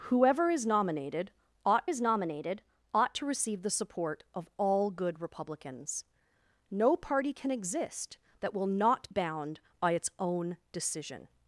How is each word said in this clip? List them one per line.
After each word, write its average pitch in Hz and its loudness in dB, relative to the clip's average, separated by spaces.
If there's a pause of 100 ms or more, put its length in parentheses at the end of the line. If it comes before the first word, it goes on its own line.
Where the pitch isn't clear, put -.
Whoever 262 6
is 302 0
nominated 175 0 (320)
ought 208 4
is 302 -2
nominated 185 0 (300)
ought 220 2
to 294 -4
receive 220 -2
the 202 -2
support 170 -4 (100)
of 170 -8 (100)
all 202 2
good 175 -4
Republicans. 151 -10 (680)
No 220 4
party 269 -2
can 269 -4
exist 233 -6 (220)
that - -4
will 196 -2
not 202 2
bound 156 -4 (200)
by 170 2
its 170 -2
own 175 -2 (140)
decision. 147 -8 (200)